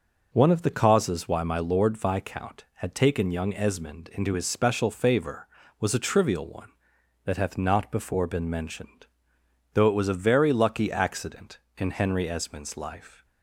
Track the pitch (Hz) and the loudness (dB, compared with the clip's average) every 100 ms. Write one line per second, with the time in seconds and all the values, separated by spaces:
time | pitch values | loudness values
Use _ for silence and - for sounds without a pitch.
0 | _ _ _ 123 147 170 - - 110 110 | _ _ _ 4 4 4 0 4 6 6
1 | 98 85 - 82 85 82 85 92 107 110 | 4 -6 -2 -2 0 -2 0 2 2 0
2 | 95 95 - - - - _ _ 92 - | -2 -2 -4 -12 -12 -18 _ _ -10 2
3 | 139 139 92 87 95 85 104 92 78 80 | 2 2 -2 -2 -4 -2 -2 -2 -10 -14
4 | 80 - 98 92 - - 120 - 110 - | -14 -4 -2 -2 -4 0 -2 0 -4 0
5 | 123 120 85 - - _ - _ 107 123 | 0 0 -2 -14 -20 _ -20 _ -2 -2
6 | - 202 170 85 71 - - _ _ _ | 0 0 0 -2 -6 -14 -20 _ _ _
7 | _ _ - 95 95 - 92 101 - 90 | _ _ -4 -2 -2 0 2 2 0 -6
8 | - 95 85 90 82 82 80 - - _ | -4 -2 -2 -2 -4 -4 -6 -12 -16 _
9 | - _ _ _ _ _ _ - 107 104 | -20 _ _ _ _ _ _ 4 4 4
10 | 98 92 104 131 151 123 110 - 104 92 | 0 0 2 4 4 4 2 2 -2 0
11 | 92 - - - - - _ - 95 - | -2 -2 -12 -14 -20 -20 _ -6 -6 0
12 | 98 92 82 82 - 78 73 - 76 78 | 0 0 -2 -4 -8 -12 -12 -10 -12 -12
13 | - - _ _ | -20 -20 _ _